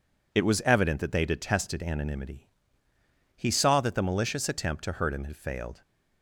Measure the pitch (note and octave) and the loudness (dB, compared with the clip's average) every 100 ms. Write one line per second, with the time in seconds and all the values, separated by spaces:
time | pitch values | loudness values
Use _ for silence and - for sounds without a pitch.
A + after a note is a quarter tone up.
0 | _ _ _ A2 F#2+ G2+ - A#2+ E2+ D2 | _ _ _ 0 4 2 4 4 4 2
1 | E2 E2+ D#2+ D#2+ - G2+ - D#2+ E2+ D2+ | 0 0 2 0 0 -2 0 -4 -2 -2
2 | D2 C#2 C2+ C2+ _ _ _ _ _ _ | -2 -4 -8 -12 _ _ _ _ _ _
3 | _ _ _ _ B2 - C#3+ C#3+ A#2 A2 | _ _ _ _ -2 2 4 4 2 0
4 | F#2+ F#2 A2 C#3+ - - F2+ D#2 - D#2+ | 0 0 -2 -2 -4 -4 -4 -4 -6 -2
5 | E2 C#2 C#2+ D2+ D2 B1+ A#1 A#1+ _ _ | -2 -2 -8 -8 -6 -6 -8 -12 _ _
6 | _ _ | _ _